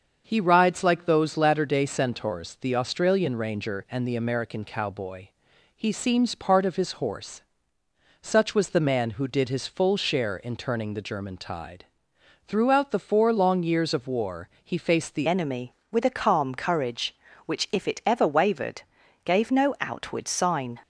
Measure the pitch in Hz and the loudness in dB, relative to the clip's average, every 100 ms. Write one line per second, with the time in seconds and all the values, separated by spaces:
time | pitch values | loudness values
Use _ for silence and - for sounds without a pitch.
0 | _ _ _ 220 175 175 180 175 185 175 | _ _ _ 0 6 6 6 4 2 2
1 | - 156 156 - 151 151 143 139 139 - | 4 2 2 2 2 2 2 0 0 0
2 | 127 113 110 90 85 - 131 123 127 - | -2 -2 -4 -6 -10 -8 -2 -2 -2 0
3 | 180 190 160 117 110 104 110 98 - 127 | 2 2 0 -2 -4 -4 -4 -8 -6 -4
4 | 123 117 117 120 113 110 104 113 104 101 | -2 -2 -2 -2 -4 -8 -8 -4 -4 -6
5 | 95 92 101 _ _ _ _ _ 220 - | -10 -10 -18 _ _ _ _ _ -4 -2
6 | 254 240 247 - - 190 190 165 180 - | 0 2 0 -2 2 4 4 -2 -4 -4
7 | 120 98 - - _ _ _ _ _ _ | -6 -6 -14 -20 _ _ _ _ _ _
8 | _ _ - 220 214 214 185 175 147 131 | _ _ 2 2 4 0 2 2 2 2
9 | 117 101 135 139 127 131 - - 185 202 | 0 -2 -2 0 0 -2 -6 -2 0 0
10 | - 147 110 92 120 117 - 117 107 104 | -2 -2 -2 -4 -6 -8 -4 -4 -4 -6
11 | 98 104 98 92 - 87 85 90 - _ | -6 -8 -8 -10 -10 -10 -10 -16 -20 _
12 | _ _ _ _ - 208 247 269 277 202 | _ _ _ _ -4 0 4 4 2 -4
13 | - 208 226 226 185 185 165 165 165 147 | 0 2 4 4 4 2 2 0 0 -2
14 | 131 127 101 87 87 _ _ 175 - 165 | -2 -4 -4 -6 -14 _ _ -4 2 0
15 | - - 147 185 151 127 127 _ _ 226 | 0 -2 0 0 -2 -6 -10 _ _ 0
16 | 247 - 220 175 135 127 - 170 123 120 | 0 0 2 2 0 -4 -2 0 -2 -4
17 | - _ _ - - 160 - 190 - - | -8 _ _ -18 -8 -6 -2 -2 -4 -2
18 | - 233 196 143 196 170 117 - - _ | 0 2 2 4 2 0 -6 -8 -20 _
19 | _ _ - 185 226 262 277 - - 120 | _ _ 0 0 2 2 2 0 -6 -6
20 | - 117 - - 180 160 123 117 | -8 -8 -6 -2 0 0 -4 -10